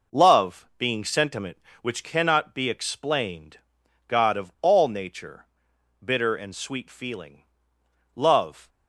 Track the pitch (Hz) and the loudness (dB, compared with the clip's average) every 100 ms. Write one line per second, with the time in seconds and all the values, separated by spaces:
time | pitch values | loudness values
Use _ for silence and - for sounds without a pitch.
0 | _ 127 180 131 95 - _ _ 123 110 | _ 6 8 8 4 -8 _ _ -4 -4
1 | 104 - 151 113 95 - _ - 120 117 | -4 -2 -2 -4 -10 -12 _ -8 -8 -8
2 | - 160 165 156 - - 131 107 - - | -4 -2 2 0 0 -6 -6 -4 -8 -10
3 | 139 151 107 85 78 - _ _ _ _ | -4 -4 -4 -10 -18 -20 _ _ _ _
4 | _ 120 110 101 92 _ 175 202 147 104 | _ 2 2 0 -8 _ 2 4 2 -2
5 | 92 - 78 69 _ _ _ _ _ _ | -10 -14 -18 -20 _ _ _ _ _ _
6 | 101 127 117 104 98 90 - 135 123 - | -4 -2 0 -2 -8 -14 -10 -10 -12 -14
7 | 123 107 76 71 _ _ _ _ _ _ | -12 -12 -14 -20 _ _ _ _ _ _
8 | _ - 151 135 82 - _ _ | _ -2 2 2 0 -12 _ _